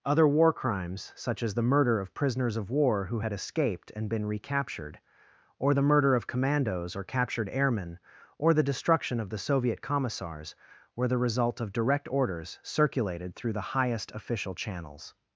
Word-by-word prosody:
Other 150 +2 +6
War 160 +3 +6
Crimes, 95 - -4
such 120 -2 -4
as 110 -3 -1
the 120 - -1
murder 120 -3 +4
of 95 -1 -8
prisoners 125 -5 0
of 105 -3 -4
war 125 -8 +2
who 115 +3 -3
had 110 0 -3
escaped 100 - -2
and 110 0 -4
been 110 -1 -2
recaptured, 105 - -4 0.6
or 140 +2 +3
the 140 - +3
murder 140 -1 +6
of 120 -4 0
Commandos 125 -10 0
or 100 - -5
captured 120 -3 -1
airmen, 110 -11 0 0.4
or 165 +2 +5
the 155 - +5
destruction 140 -3 +1
of 105 -4 -5
the 110 - -5
Soviet 125 -3 0
Commissars, 110 - -3 0.4
were 125 +1 +1
the 125 0 +1
result 120 0 +1
of 110 -4 -4
direct 135 +6 +1
orders 95 -11 -2
circulated 95 - 0
through 115 -2 -3
the 105 0 -5
highest 125 -6 0
official 105 -3 -4
channels. 85 -6 -8
120 Hz, 170 wpm, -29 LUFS, 100-140 Hz, 0.6 s, Other